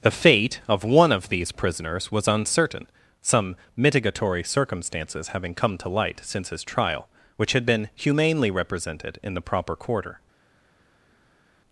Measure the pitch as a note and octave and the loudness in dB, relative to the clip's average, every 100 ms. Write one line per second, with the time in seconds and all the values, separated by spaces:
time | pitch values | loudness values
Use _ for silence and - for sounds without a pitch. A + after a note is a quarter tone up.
0 | - - F3 A2+ A2 - - G2+ G#2+ C#3+ | 0 6 6 6 2 -4 0 0 4 6
1 | E3+ G2+ - F#2 E2+ - G2 - D#2+ F2+ | 6 4 0 -4 -4 -2 -2 -2 -6 -6
2 | - G#2+ G#2+ G#2+ G#2+ - D#3+ - - _ | -2 0 2 0 2 0 0 -4 -16 _
3 | _ _ - A#2+ F#2+ F2+ - - C#3+ C#3+ | _ _ 2 2 2 -8 -12 2 4 4
4 | G#2+ - G#2 F2 E2+ - C3+ F2+ - E2+ | 0 0 -2 -2 -2 -2 -2 -4 -6 -8
5 | D#2 - D#2+ F#2+ F2+ F2 A2+ F#2 F2+ G2 | -8 -10 -8 -6 -6 -2 -2 -2 -4 -2
6 | F#2 - - G2+ F2+ - - - G2 D2 | -2 -6 -8 -8 -8 -10 -6 -2 -2 -2
7 | - _ _ - A2 C3 A#2+ A2+ G#2 - | -8 _ _ -4 0 0 2 0 -2 -2
8 | D3+ D3 D#3+ D#3+ A2+ F#2 E2+ F2 - D#2 | 0 4 2 2 2 0 -2 -4 -6 -8
9 | - - G#2 F2+ - F#2+ - - - A2+ | -10 -10 -6 -6 -2 -2 -2 -8 -4 -4
10 | D#2+ - _ _ _ _ _ _ _ _ | -4 -16 _ _ _ _ _ _ _ _
11 | _ _ _ _ _ _ _ | _ _ _ _ _ _ _